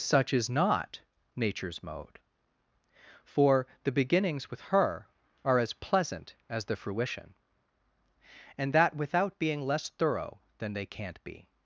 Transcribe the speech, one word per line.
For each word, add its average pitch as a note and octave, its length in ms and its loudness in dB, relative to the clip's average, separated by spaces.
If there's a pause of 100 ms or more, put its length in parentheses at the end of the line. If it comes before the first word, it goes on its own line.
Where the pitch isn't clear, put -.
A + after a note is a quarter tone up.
Such - 320 2
is A#2+ 160 0
not C3+ 520 -2 (340)
Nature's G2 480 -4
mode, D#2 360 -10 (1040)
for C3+ 440 4 (160)
the C#3 80 0
beginnings C#3+ 580 0
with - 120 -12
her B2 460 2 (380)
are B2+ 140 6
as A#2 140 0
pleasant - 600 -2 (140)
as A2+ 160 -4
the G#2+ 100 0
fruition, G#2 580 -6 (1200)
and C#3 160 -2
that D#3+ 220 4
without F3 440 -2
being D3+ 220 -2
less C#3 280 -2
thorough A#2 500 -2 (180)
than G#2+ 160 -6
they G2+ 120 -4
can't - 380 -12
be. - 240 -16 (180)